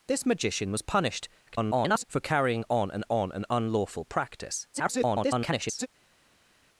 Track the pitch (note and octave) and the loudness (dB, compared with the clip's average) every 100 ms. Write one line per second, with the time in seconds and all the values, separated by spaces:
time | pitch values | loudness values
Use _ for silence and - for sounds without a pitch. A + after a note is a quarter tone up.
0 | - C#4 B3+ A#3+ A2 - G2 G#2+ - G3+ | -2 0 2 2 0 0 -2 -2 0 0
1 | C#3 - - _ _ - G#2+ B2 A2+ A3 | 0 -4 -12 _ _ -2 2 2 2 0
2 | - C3+ - D#3 C3 A2+ A2+ A#2+ G2 G2+ | 0 -4 0 2 2 0 0 0 2 -2
3 | - A2+ F#2+ G2 G#2 A#2+ A2+ A2 G2 - | 0 0 0 -2 0 0 2 2 0 -4
4 | D#2+ E3+ C3+ - - - - - D4 C4 | -4 -4 -4 -8 -10 -10 -8 -4 -2 0
5 | E3+ A2 E3+ B2 A#2 B2 - - B3+ _ | 2 2 2 0 0 -2 -2 -6 -10 _
6 | _ _ _ _ _ _ _ | _ _ _ _ _ _ _